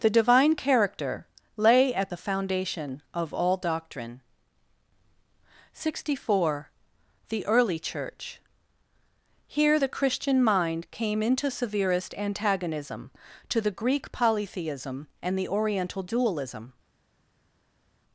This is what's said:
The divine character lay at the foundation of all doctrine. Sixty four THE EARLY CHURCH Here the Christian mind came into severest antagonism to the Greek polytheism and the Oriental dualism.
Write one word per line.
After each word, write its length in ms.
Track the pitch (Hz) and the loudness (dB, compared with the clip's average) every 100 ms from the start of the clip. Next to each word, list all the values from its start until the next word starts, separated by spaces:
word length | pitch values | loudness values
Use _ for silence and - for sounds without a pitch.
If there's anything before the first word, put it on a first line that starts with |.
The 80 | 220 | 4
divine 460 | 214 226 247 302 | 4 6 6 6
character 720 | 311 269 254 208 - 135 113 - _ _ - | 2 2 2 2 -2 -6 -6 -10 _ _ 2
lay 360 | 214 247 269 | 6 6 4
at 180 | 185 196 | 0 -4
the 140 | 175 | -6
foundation 800 | - 196 190 190 185 - 147 135 _ | -4 -4 -2 -2 -2 -6 -8 -8 _
of 200 | 175 160 | -6 -4
all 240 | - 180 185 | 0 0 0
doctrine. 640 | 180 160 - 143 117 123 _ _ _ _ _ _ _ _ _ _ _ _ _ - - | -2 -4 -6 -10 -10 -12 _ _ _ _ _ _ _ _ _ _ _ _ _ -20 -20
Sixty 540 | - 320 - - 277 - | -6 -4 -4 -4 -4 2
four 420 | 196 165 147 - _ _ _ _ _ _ | 2 2 -2 -8 _ _ _ _ _ _
THE 180 | 226 - | -4 2
EARLY 340 | 233 233 165 | 2 2 0
CHURCH 600 | - 151 135 - - - _ _ _ _ _ _ _ _ _ _ _ | -4 -6 -8 -10 -16 -16 _ _ _ _ _ _ _ _ _ _ _
Here 320 | 294 302 302 | 0 2 4
the 120 | 269 | 0
Christian 560 | - 269 - - 262 | 0 0 0 0 4
mind 480 | 240 196 165 165 - | 4 4 2 -2 -8
came 320 | - 220 214 | -6 -2 0
into 260 | 220 254 285 | 2 2 0
severest 640 | - 226 208 190 180 - | -2 -2 0 2 0 -2
antagonism 960 | - 202 196 208 190 175 156 143 113 127 - - - - | -6 -4 -2 0 0 -2 -4 -6 -10 -12 -18 -20 -20 -4
to 100 | 233 | -2
the 120 | 208 | -2
Greek 400 | 185 233 277 - | -2 0 0 -4
polytheism 960 | - 233 220 202 196 160 139 143 131 156 _ | 0 2 2 -2 -6 -6 -6 -6 -8 -10 _
and 160 | 180 190 | -2 -2
the 120 | 190 | 0
Oriental 560 | 202 214 196 180 196 | 0 0 0 -2 -4
dualism. 720 | 180 233 247 160 131 113 120 - _ _ _ _ _ _ _ _ _ _ _ _ _ | -2 0 0 0 -6 -10 -14 -20 _ _ _ _ _ _ _ _ _ _ _ _ _